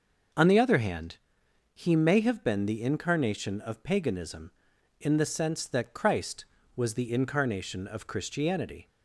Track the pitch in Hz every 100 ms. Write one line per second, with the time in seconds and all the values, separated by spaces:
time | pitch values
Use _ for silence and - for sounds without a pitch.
0 | _ _ _ - 170 202 254 156 107 85
1 | 85 - _ _ _ _ _ - 180 160
2 | 160 208 220 220 - 101 101 110 120 147
3 | 170 170 120 101 - 101 113 110 - 202
4 | 143 92 80 80 80 _ _ _ _ _
5 | 147 151 151 - 160 160 - 123 113 -
6 | 214 127 - - - _ _ - 120 110
7 | 120 120 131 147 135 98 - 92 98 107
8 | - 104 - - 156 185 117 80 - _